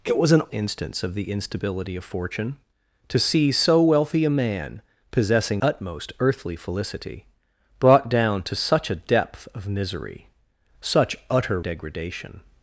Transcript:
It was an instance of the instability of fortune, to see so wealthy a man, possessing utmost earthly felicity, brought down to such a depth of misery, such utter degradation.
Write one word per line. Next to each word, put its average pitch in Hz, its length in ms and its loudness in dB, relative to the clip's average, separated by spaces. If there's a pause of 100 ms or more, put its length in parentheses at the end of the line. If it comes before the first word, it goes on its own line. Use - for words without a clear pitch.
It 240 120 0
was 151 140 4
an 160 200 6
instance - 520 -6
of 92 100 -6
the 98 160 -6
instability 95 680 -6
of 90 80 -10
fortune, 107 540 -6 (500)
to - 100 0
see 147 340 2
so 165 300 4
wealthy 156 420 4
a 151 60 2
man, 107 520 -2 (280)
possessing 107 500 2
utmost 98 580 -4
earthly 127 380 -2
felicity, - 720 -8 (520)
brought 131 300 8
down 113 340 2
to - 120 -8
such - 360 0
a 98 40 -2
depth - 600 -2
of 98 140 -10
misery, 90 600 -6 (520)
such - 360 0 (120)
utter 113 320 0
degradation. 82 840 -8 (200)